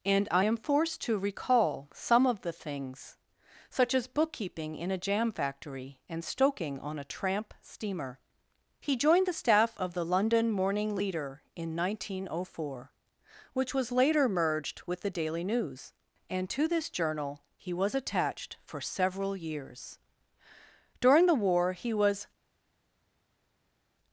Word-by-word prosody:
And 200 0 +3
I 185 +2 +5
am 220 +3 +3
forced 300 +7 +1
to 220 -3 +1
recall 200 - +1
some 240 +2 +4
of 245 -6 +1
the 170 - -4
things 140 -4 -9 0.5
such 250 0 +3
as 260 -2 +2
bookkeeping 215 - -3
in 175 +4 -4
a 190 - 0
jam 200 +5 +1
factory 135 -4 -6
and 165 0 -5
stoking 195 - +1
on 150 +2 -6
a 140 - -7
tramp 195 +7 -3
steamer." 165 - -7 0.6
He 280 - +1
joined 325 +9 +5
the 360 - 0
staff 225 -5 +4
of 180 -2 -3
the 175 -2 -1
London 220 +6 +3
Morning 205 +2 0
Leader 165 -8 -3
in 165 -1 -5
nineteen 190 +1 -3
oh 175 +3 -3
four; 140 -7 -8 0.6
which 260 0 -1
was 260 -3 0
later 270 +3 +4
merged 160 -6 -1
with 180 0 -4
the 200 - -1
Daily 165 -1 -3
News, 190 - -3 0.4
and 185 0 -2
to 300 +3 +1
this 330 -1 -1
journal 150 -4 -2
he 180 - -8
was 195 +7 0
attached 270 - -2
for - - -9
several 195 +1 -1
years. 155 -8 -8 1.0
During 285 +8 +8
the 345 - +6
War 185 -6 +3
he 225 +6 -4
was 205 -1 +2
195 Hz, 145 wpm, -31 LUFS, 165-235 Hz, 1.0 s, During